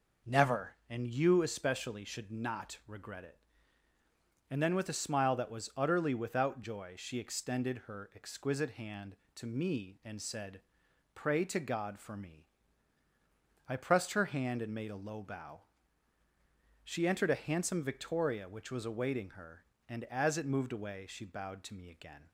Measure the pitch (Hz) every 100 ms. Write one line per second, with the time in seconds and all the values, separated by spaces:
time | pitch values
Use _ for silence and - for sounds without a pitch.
0 | _ _ - 135 139 113 92 - _ 120
1 | 123 120 165 180 160 - 139 127 - 104
2 | 101 - 101 110 117 107 - - - 107
3 | 107 92 90 - _ _ _ _ _ _
4 | _ _ _ _ _ 135 160 185 175 151
5 | - 139 131 123 123 113 - - 143 175
6 | 160 123 113 127 139 131 110 104 90 92
7 | - 123 104 - - 127 127 123 - 101
8 | 101 101 - - 139 139 147 113 110 104
9 | 98 95 _ - 117 120 185 135 92 98
10 | 113 107 - 110 98 95 _ _ _ _
11 | _ - 151 151 185 185 127 117 104 101
12 | - 104 92 80 - _ _ _ _ _
13 | _ _ _ _ _ _ - 127 - 180
14 | - 208 92 135 127 123 110 110 107 98
15 | 101 107 98 95 76 - _ _ _ _
16 | _ _ _ _ _ _ _ _ - -
17 | 170 190 185 135 - 165 180 180 135 -
18 | - 165 160 110 92 110 - 127 117 110
19 | 131 127 95 92 82 82 _ _ - 117
20 | - 123 151 156 139 135 123 117 104 98
21 | 95 - 98 101 95 98 - 101 87 82
22 | 85 71 85